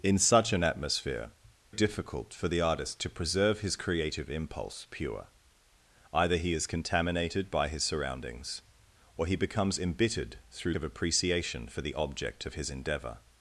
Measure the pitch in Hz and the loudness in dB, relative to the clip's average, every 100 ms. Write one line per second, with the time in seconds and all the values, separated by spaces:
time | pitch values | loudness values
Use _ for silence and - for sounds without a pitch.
0 | 98 98 - 117 113 95 85 67 73 - | 4 6 8 6 6 2 2 2 -2 -2
1 | - 60 57 _ - - _ - 107 - | -2 -4 -6 _ -20 -20 _ 0 2 2
2 | - 64 - - 87 85 82 76 - - | -6 -8 -8 -4 0 2 4 2 -2 -6
3 | - - 78 92 104 104 98 - - 85 | -8 -4 0 4 4 2 -2 -2 0 0
4 | 78 - 67 76 80 - 50 - - - | 0 -4 -6 -4 -4 -6 -8 -10 -14 -6
5 | 73 52 50 _ _ _ _ _ _ _ | -6 -6 -12 _ _ _ _ _ _ _
6 | - 78 87 87 87 80 - 82 80 87 | -2 2 4 4 2 0 0 -4 0 2
7 | 85 87 85 98 90 78 73 76 - 80 | 2 0 0 -2 -2 0 0 0 -2 -2
8 | 67 65 62 60 - - - _ - _ | -4 -6 -8 -10 -12 -12 -14 _ -20 _
9 | - - 82 92 95 - 98 87 90 85 | -16 -4 0 2 0 2 0 2 -2 2
10 | 113 - 60 57 - - 87 80 76 - | 2 2 -6 -10 -18 -4 -2 0 -4 -2
11 | 85 - 90 87 85 67 57 - 73 69 | 0 2 2 2 0 -8 -8 -6 -4 -2
12 | 73 67 64 - - 80 71 67 65 73 | -4 -2 -6 -6 -10 -6 -6 -6 -4 -4
13 | 62 55 _ _ | -4 -12 _ _